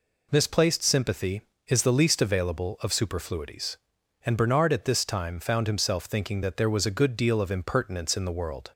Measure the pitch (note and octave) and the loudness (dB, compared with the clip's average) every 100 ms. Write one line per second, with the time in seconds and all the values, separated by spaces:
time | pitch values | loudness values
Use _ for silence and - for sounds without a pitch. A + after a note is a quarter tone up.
0 | _ _ _ D3 - - E3 - - C#3 | _ _ _ 0 2 4 4 2 2 2
1 | A#2+ G2 F#2+ G2+ _ _ - A#2+ C3 B2 | 2 -2 -2 -4 _ _ 0 2 4 4
2 | D#3+ - A2+ G2 F2+ E2 F2+ - G#2 - | 4 4 2 2 0 -2 -4 -4 -4 -2
3 | G#2 F2 - F2 C#2+ - - - _ _ | -2 -4 -4 -6 -6 -8 -10 -10 _ _
4 | _ _ - A#2 A#2 C#3 D#3+ C#3+ - A#2 | _ _ -4 0 2 4 2 2 0 -2
5 | - G2+ E2+ F2 - A#2 A2 G#2 - F2+ | -2 -4 -4 -6 -2 0 0 -2 0 -2
6 | - A2 G2 G2+ F#2+ - A2 G#2+ G#2 F#2+ | -2 -4 -2 -4 -4 0 0 2 -2 0
7 | C#3+ A2 A#2+ A2 F#2 F#2+ - C3 A#2+ F#2 | 0 2 0 2 0 -2 -2 -2 -2 -6
8 | D#2+ G#2 F2+ F2 E2 C#2 - | -4 -4 -2 -4 -6 -8 -12